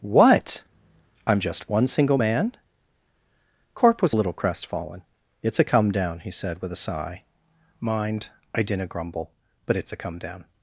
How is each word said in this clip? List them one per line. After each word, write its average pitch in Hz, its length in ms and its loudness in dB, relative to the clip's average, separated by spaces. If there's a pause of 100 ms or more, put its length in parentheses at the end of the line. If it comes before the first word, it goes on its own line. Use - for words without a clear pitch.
"What! 156 600 4 (600)
I'm 104 140 4
just - 300 -4
one 110 180 2
single 139 300 2
man?" 127 420 0 (1160)
Corp 233 260 4
was 160 140 2
a 110 40 4
little 95 200 2
crestfallen. 85 680 -4 (380)
"It's 113 180 -2
a 160 40 4
come 107 280 2
down," 90 280 -2
he 101 100 -10
said, 87 300 -6
with 87 120 -8
a 87 40 -8
sigh, 80 480 -6 (560)
"mind, 110 500 -4 (240)
I 113 100 0
dinna 98 220 -2
grumble, 82 460 -8 (340)
but 95 100 0
it's - 160 -6
a - 40 -10
come 87 220 -10
down." 90 280 -12 (160)